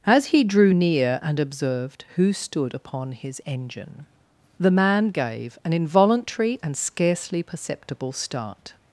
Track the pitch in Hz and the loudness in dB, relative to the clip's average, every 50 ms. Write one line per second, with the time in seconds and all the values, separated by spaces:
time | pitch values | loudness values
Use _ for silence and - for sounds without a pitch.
0 | _ 208 233 285 277 - - 302 254 196 196 208 202 196 185 175 175 170 165 139 | _ 6 4 4 4 4 2 2 2 4 6 6 6 6 6 4 4 2 2 2
1 | 127 123 127 131 - 160 151 147 147 139 139 - 147 131 127 123 127 131 - - | 2 2 0 -2 -2 -2 -2 -2 -2 -4 -4 -4 -2 -2 -2 -2 -4 -8 -10 -16
2 | - _ - - 185 202 196 - - - - 156 139 123 - - _ - - 131 | -20 _ 0 0 2 2 0 -2 -8 -6 -4 -4 -4 -4 -6 -10 _ -8 -8 -8
3 | 131 131 131 117 - 135 131 - - 151 135 127 127 123 - 113 95 - - 139 | -8 -8 -10 -10 -10 -12 -12 -12 -8 -8 -6 -6 -6 -10 -12 -14 -14 -14 -16 -20
4 | 147 _ _ _ _ _ _ _ _ _ _ _ 170 185 185 190 190 196 202 208 | -20 _ _ _ _ _ _ _ _ _ _ _ 2 4 4 4 4 2 2 2
5 | 214 220 185 160 131 117 113 117 117 120 - - _ 165 165 170 165 151 156 190 | 0 0 -2 -2 -4 -4 -4 -8 -10 -12 -14 -10 _ -2 -2 -2 -2 4 6 6
6 | 196 208 233 240 240 - - - 220 226 247 - - 156 139 - - - _ - | 6 6 4 0 -2 -6 -4 -2 -2 -2 -2 -4 -6 -8 -6 -6 -8 -8 _ 0
7 | 175 175 175 - - - 180 170 170 - - - - - 143 - _ - 139 _ | 0 0 0 -2 -4 -6 -6 -6 -6 -6 -12 -12 -8 -10 -10 -10 _ -14 -10 _
8 | 135 131 139 - - - - 127 113 104 92 _ _ - - _ _ _ | -8 -8 -8 -8 -10 -8 -8 -8 -8 -8 -12 _ _ -20 -20 _ _ _